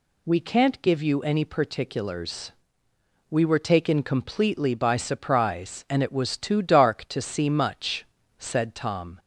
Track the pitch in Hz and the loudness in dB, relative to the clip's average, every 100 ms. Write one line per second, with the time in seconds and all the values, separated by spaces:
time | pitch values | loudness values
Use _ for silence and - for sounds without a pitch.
0 | _ _ - 170 - 233 269 - 185 160 | _ _ -2 -2 0 2 2 2 0 2
1 | 151 139 151 151 151 - 143 - 127 123 | 0 0 0 -2 -2 -2 -4 -4 -6 -4
2 | 101 87 85 - - _ _ _ _ _ | -6 -6 -8 -10 -14 _ _ _ _ _
3 | _ _ _ 156 165 156 - 165 165 151 | _ _ _ 0 2 2 4 4 4 0
4 | - 131 - - 214 - 143 117 123 120 | 2 -2 -2 -2 -2 0 -2 0 0 0
5 | - 135 - 131 110 87 92 - - 139 | -4 -8 0 2 2 -4 -12 -16 -4 -2
6 | 135 135 127 - - 208 180 160 123 107 | 0 -2 -4 -6 -2 -2 6 6 6 2
7 | - 139 - - 147 147 120 - - - | -8 -10 -6 -2 0 0 -2 -4 -8 -8
8 | - _ _ _ - 127 117 - 117 98 | -12 _ _ _ -4 -4 -4 -6 -8 -8
9 | 87 90 | -10 -16